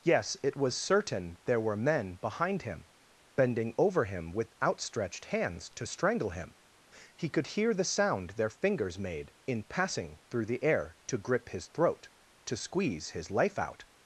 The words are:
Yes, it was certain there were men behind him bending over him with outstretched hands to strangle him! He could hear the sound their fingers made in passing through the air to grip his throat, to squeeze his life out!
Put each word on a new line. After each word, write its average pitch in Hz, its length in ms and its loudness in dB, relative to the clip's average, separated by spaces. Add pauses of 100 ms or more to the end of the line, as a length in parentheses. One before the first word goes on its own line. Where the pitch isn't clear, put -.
Yes, 127 380 4
it 139 140 2
was 135 200 2
certain 101 680 0
there 120 160 4
were 107 160 2
men 113 440 2
behind 170 420 -2
him 82 240 -8 (480)
bending 117 420 2
over 170 280 4
him 87 260 -6
with 107 280 -2
outstretched - 680 -2
hands 131 500 -4
to - 100 -8
strangle 170 460 0
him! 82 240 -10 (640)
He 165 120 -4
could 147 160 0
hear 220 300 0
the 180 80 0
sound 139 480 0
their 110 180 0
fingers 110 480 0
made 85 340 -6 (140)
in 117 180 -2
passing 104 560 -4 (120)
through 113 160 -2
the 120 160 -2
air 101 420 0
to 120 140 -2
grip 120 300 0
his 92 180 -8
throat, - 420 0 (360)
to 120 120 -4
squeeze 120 540 -2
his 82 180 -8
life 131 300 2
out! 73 260 -6 (200)